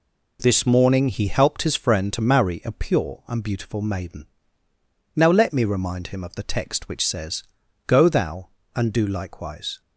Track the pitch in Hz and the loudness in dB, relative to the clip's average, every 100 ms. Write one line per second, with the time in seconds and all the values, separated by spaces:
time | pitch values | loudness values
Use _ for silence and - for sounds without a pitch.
0 | _ _ _ _ 127 - 123 123 127 131 | _ _ _ _ 0 2 4 4 6 4
1 | 135 104 101 - 143 - 160 - - 101 | 0 -2 -2 4 2 2 -4 -2 2 2
2 | 98 104 110 135 95 85 117 - - 165 | 0 -2 2 2 2 -2 -8 -6 -2 0
3 | 78 67 - 117 107 98 - 104 104 95 | -2 -10 -8 -6 -4 -6 -6 -6 -4 -4
4 | 87 78 76 _ _ _ _ _ _ _ | -6 -12 -18 _ _ _ _ _ _ _
5 | _ - 165 190 220 139 107 98 92 90 | _ 2 4 4 2 0 0 0 -4 -6
6 | 85 95 90 - - - - - - - | -8 -10 -10 -10 -4 -4 -4 -10 -8 -6
7 | - 87 78 - - _ _ _ - 123 | -6 -6 -8 -10 -12 _ _ _ 2 4
8 | 170 151 82 85 90 _ _ - 117 113 | 6 2 -2 -8 -16 _ _ -4 -2 0
9 | 104 98 95 - 78 76 - - _ | -2 -4 -8 -12 -12 -10 -12 -12 _